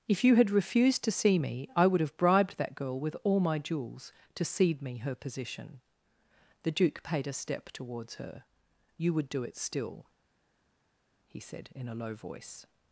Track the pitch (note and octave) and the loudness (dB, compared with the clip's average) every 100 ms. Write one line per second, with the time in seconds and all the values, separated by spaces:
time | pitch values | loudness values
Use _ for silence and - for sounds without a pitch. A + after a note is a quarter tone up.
0 | - G3 B3 A#3 G#3+ G3+ - A#3 C4 B3+ | 0 4 6 8 6 2 2 4 4 2
1 | - - G#3 F#3 B2+ A#2+ C3+ - F#3 F3+ | -2 2 4 4 0 -6 -4 4 4 4
2 | D3+ - F3 F#3+ F#3+ - - - C3+ C3 | 0 2 4 6 4 0 -6 -4 -6 -4
3 | D3+ - G3+ G3 E3+ D#3 - D#3+ A#2 A#2+ | -4 -2 0 2 2 0 -2 -4 -4 -10
4 | - _ _ - F3 - F#3 C#3+ C3+ B2 | -18 _ _ -6 -4 2 2 2 -8 -6
5 | B2+ B2+ C#3 C3+ A#2+ - A2+ B2+ _ _ | -6 -6 -8 -8 -10 -10 -14 -18 _ _
6 | _ _ _ _ _ _ E3 D3+ E3+ - | _ _ _ _ _ _ -6 2 0 0
7 | - D#3 C3+ C3+ - C#3 - - B2 A#2+ | -6 -4 -4 -8 -6 -6 -6 -12 -8 -8
8 | A2+ - A#2 E2+ _ _ _ _ _ - | -10 -12 -12 -12 _ _ _ _ _ -4
9 | E3 D#3 C#3 C3+ A#2+ - - D3 G#2 F2 | 0 0 -2 -4 -6 -8 -6 -4 -4 -8
10 | - _ _ _ _ _ _ _ _ _ | -18 _ _ _ _ _ _ _ _ _
11 | _ _ _ - - - - - B2 A2+ | _ _ _ -16 -12 -14 -14 -10 -8 -8
12 | A2+ G#2+ - - - - - _ _ | -8 -10 -12 -12 -14 -18 -20 _ _